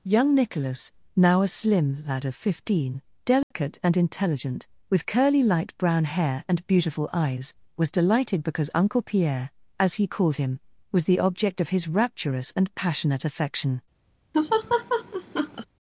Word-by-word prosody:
Young 230 +9 +4
Nicholas, 155 - 0 0.2
now 180 0 +6
a - - +2
slim 175 -9 +2
lad 135 0 -3
of 135 - -3
fifteen, 160 - -2 0.2
delicate 250 - 0
and 175 0 +3
intelligent, 160 -7 -1 0.2
with 185 -4 +1
curly 275 +4 +4
light 195 -3 +1
brown 165 -3 +2
hair 150 -4 -2
and 175 -1 -1
beautiful 165 -5 +1
eyes, 135 -5 -2 0.2
was 165 -3 +1
delighted 190 +1 +2
because 155 -1 -3
Uncle 205 +9 +2
Pierre 145 - -1 0.3
as 190 -2 +3
he 205 -2 +1
called 170 -7 0
him 130 -2 -3 0.3
was 180 -4 +3
the 180 +1 +3
object 190 0 +1
of 175 - -1
his 185 -3 0
rapturous 155 - -1
and 190 +1 +1
passionate 150 -6 0
affection. 140 -4 -2
175 Hz, 140 wpm, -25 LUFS, 145-195 Hz, 0.3 s, now